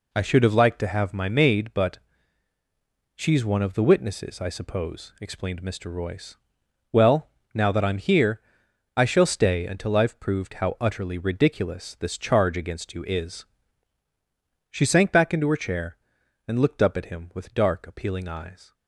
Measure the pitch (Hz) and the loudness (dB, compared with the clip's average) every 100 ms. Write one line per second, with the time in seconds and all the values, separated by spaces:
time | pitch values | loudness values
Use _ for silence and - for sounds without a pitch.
0 | _ 107 - 135 117 107 117 - 101 104 | _ -4 2 4 4 4 2 2 -4 -2
1 | 98 101 95 120 151 104 113 - 92 - | -4 -4 -2 2 2 2 -2 -2 -2 -4
2 | _ _ _ _ _ _ _ _ _ _ | _ _ _ _ _ _ _ _ _ _
3 | _ - - 151 110 101 98 95 113 190 | _ -6 0 0 2 0 0 0 2 2
4 | 107 - - - 90 - 90 95 82 - | 0 -8 -12 -8 -8 -8 -8 -6 -6 -8
5 | - _ 101 - 92 90 92 - 87 87 | -18 _ -16 -8 -8 -6 -8 -10 -10 -8
6 | 87 87 - - _ _ _ _ _ 113 | -8 -10 -16 -20 _ _ _ _ _ 4
7 | 113 151 - _ _ 110 104 101 98 98 | 6 4 -2 _ _ 0 0 2 0 -2
8 | - 190 107 110 _ _ _ _ _ - | 2 2 2 -2 _ _ _ _ _ 0
9 | 127 185 180 - 98 90 87 95 110 104 | 2 4 2 4 2 2 -4 -8 0 2
10 | 117 _ - 95 90 - 92 - 117 - | 2 _ -4 -4 -4 -4 -4 0 -4 -2
11 | 92 90 92 92 156 - 87 85 - - | -6 -4 -4 2 2 2 -6 -6 -14 -10
12 | - - - 113 92 87 85 85 - 87 | -8 -8 2 4 4 0 -6 -10 -10 -10
13 | - 92 82 - - _ _ _ _ _ | -4 -4 -4 -14 -20 _ _ _ _ _
14 | _ _ _ _ _ _ _ - 143 170 | _ _ _ _ _ _ _ -2 2 4
15 | 196 170 165 165 147 151 - 87 85 - | 4 2 2 -2 -2 -2 -4 -6 -6 -14
16 | _ _ _ _ - 117 139 - 101 92 | _ _ _ _ -6 0 0 2 2 2
17 | - 87 85 - - - 101 87 - - | -8 -12 -10 -12 -8 0 0 0 -8 -10
18 | 104 92 90 82 87 92 - _ | -6 -6 -6 -10 -12 -18 -20 _